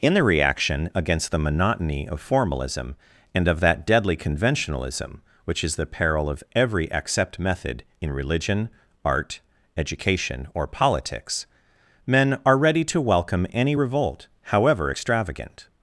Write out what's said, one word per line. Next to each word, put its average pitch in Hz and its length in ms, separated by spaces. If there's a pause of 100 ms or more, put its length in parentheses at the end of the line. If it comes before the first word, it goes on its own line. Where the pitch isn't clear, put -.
In 165 140
the 190 80
reaction 76 720
against 82 360
the 82 80
monotony 76 680
of 76 140
formalism 67 760 (400)
and 90 140
of 80 120
that 80 240
deadly 98 320
conventionalism 73 1040 (280)
which - 160
is 80 120
the 80 100
peril 78 420
of 71 140 (120)
every 107 380
accept - 460
method 87 440 (200)
in 78 80
religion, 82 580 (340)
art, 71 380 (380)
education, 73 760
or 76 140
politics, - 800 (600)
men 135 380
are 135 140
ready 160 260
to 160 160
welcome 90 500
any 135 240
revolt, 135 540 (200)
however 104 440
extravagant. 80 800 (140)